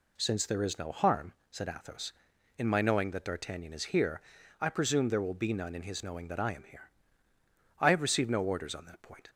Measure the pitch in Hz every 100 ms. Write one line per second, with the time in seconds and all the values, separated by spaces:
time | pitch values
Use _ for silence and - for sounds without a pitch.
0 | _ - - 107 - 101 101 - 80 -
1 | 196 95 82 _ _ - 90 78 - -
2 | - _ _ _ _ - 117 104 110 107
3 | 95 92 - 90 - 90 82 78 - 180
4 | 92 78 - - - _ 156 - 139 143
5 | 127 107 95 92 113 104 87 85 90 95
6 | 95 85 87 87 113 87 - - - _
7 | _ _ _ _ _ _ _ _ 147 175
8 | 143 - 120 113 95 92 73 76 82 -
9 | - - -